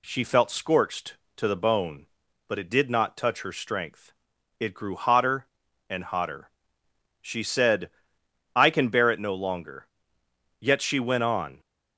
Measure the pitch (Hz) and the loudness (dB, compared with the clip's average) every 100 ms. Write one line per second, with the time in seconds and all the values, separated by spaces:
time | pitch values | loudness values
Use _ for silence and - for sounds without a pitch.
0 | - - 117 127 117 - - 156 107 - | -6 -6 2 2 2 -4 2 2 2 -4
1 | - - _ - 110 95 113 110 87 73 | -16 -20 _ -4 -2 2 2 2 0 -8
2 | _ _ _ _ _ 104 90 120 135 117 | _ _ _ _ _ -8 0 0 2 0
3 | 113 - 123 - 95 - - 101 82 _ | 0 0 -2 -2 -10 -10 -6 -6 -6 _
4 | _ _ _ _ _ _ 110 - 104 90 | _ _ _ _ _ _ -8 -6 -8 -4
5 | 120 123 127 135 _ _ _ _ _ 92 | 2 2 2 -4 _ _ _ _ _ -10
6 | 87 90 85 71 - _ _ _ _ _ | -6 -4 -4 -8 -16 _ _ _ _ _
7 | _ _ - 117 104 - 120 104 87 _ | _ _ -10 -8 -4 2 4 4 -2 _
8 | _ _ _ _ _ 120 147 151 127 120 | _ _ _ _ _ 4 4 4 2 4
9 | 120 98 104 95 95 90 76 69 _ _ | 2 2 -4 -4 -4 -6 -8 -18 _ _
10 | _ _ _ _ _ _ 117 139 - 143 | _ _ _ _ _ _ 0 0 0 -2
11 | 120 127 117 107 76 67 _ _ _ | 0 0 0 -2 -4 -12 _ _ _